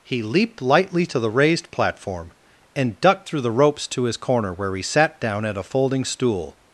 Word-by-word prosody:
He 125 -3 -4
leaped 190 - 0
lightly 175 +7 +3
to 145 -4 -3
the 115 -1 -1
raised 155 +8 +2
platform 85 -4 -4 0.4
and 125 -8 -2
ducked 195 +2 +4
through 155 -5 -3
the 120 -3 -1
ropes 145 +5 +2
to 125 - -3
his 115 -3 -1
corner, 115 -8 -1
where 95 0 -5
he 95 - -6
sat 155 - +2
down 110 -2 -3
at 105 -2 -4
a - - -4
folding 135 +3 -1
stool. 125 -3 -3
130 Hz, 205 wpm, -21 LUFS, 110-155 Hz, 0.4 s, ducked